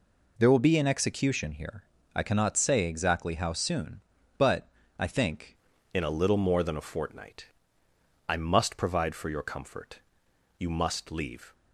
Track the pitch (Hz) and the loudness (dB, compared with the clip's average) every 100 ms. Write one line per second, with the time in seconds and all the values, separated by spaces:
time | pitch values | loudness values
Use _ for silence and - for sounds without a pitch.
0 | _ _ _ - 117 135 139 165 139 131 | _ _ _ 4 6 8 6 4 2 0
1 | - - 135 131 76 76 80 - _ _ | -2 0 -2 -2 -6 -8 -10 -12 _ _
2 | _ - - 107 104 - - 131 85 80 | _ -6 0 2 2 0 2 2 2 0
3 | 90 85 85 80 85 82 - 165 71 - | 2 2 -2 -4 -4 -2 -4 -4 -6 -14
4 | _ _ _ _ 135 90 - _ _ - | _ _ _ _ 2 2 -4 _ _ -6
5 | 92 - 101 78 - _ _ _ _ 92 | -4 0 -2 -4 -16 _ _ _ _ -2
6 | 78 78 95 101 92 87 85 78 - 80 | -2 0 2 4 4 2 0 -4 -6 -8
7 | 76 - 50 - - _ _ _ _ _ | -8 -10 -18 -20 -20 _ _ _ _ _
8 | _ _ - 82 80 95 - - 95 87 | _ _ -6 -4 2 2 2 -4 -2 0
9 | 82 - 82 76 - 76 67 - - - | -2 -4 -6 -6 -6 -10 -12 -14 -16 -20
10 | _ _ _ _ _ _ 87 82 80 - | _ _ _ _ _ _ -4 0 -2 -2
11 | - 80 71 58 - _ _ | -8 -8 -8 -10 -20 _ _